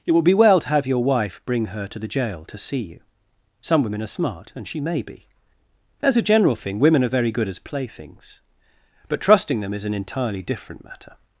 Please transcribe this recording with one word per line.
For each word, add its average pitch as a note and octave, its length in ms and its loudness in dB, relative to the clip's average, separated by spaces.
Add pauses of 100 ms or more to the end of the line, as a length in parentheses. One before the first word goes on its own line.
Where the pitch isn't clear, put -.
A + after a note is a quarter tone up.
It E3+ 80 2
would E3 100 4
be F#3 100 6
well G3+ 260 6
to - 100 -6
have C#3+ 180 0
your B2+ 160 0
wife A#2+ 420 -2
bring A#2+ 220 -2
her G2+ 200 -8
to G#2+ 120 -10
the G#2+ 80 -6
jail G#2 380 -4
to - 120 -14
see - 240 -6
you. E2+ 180 -12 (600)
Some D#3 220 2
women G#2+ 180 -2
are A2 60 -6
smart, G2 480 -6
and A#2+ 120 -10
she - 120 -8
may D3+ 220 -4
be. - 260 -14 (760)
As C4 160 2
a A3+ 40 4
general G3+ 340 4
thing G2+ 240 -6
women C#3+ 240 6
are B2 60 0
very A#2+ 220 0
good A2 160 -2
as F#2+ 120 -6
playthings, - 840 -12 (680)
but D3 140 -2
trusting F3 380 4
them G2+ 140 -4
is G2+ 120 -6
an G#2 80 -2
entirely G2+ 480 -4
different - 420 -8
matter." - 340 -20 (240)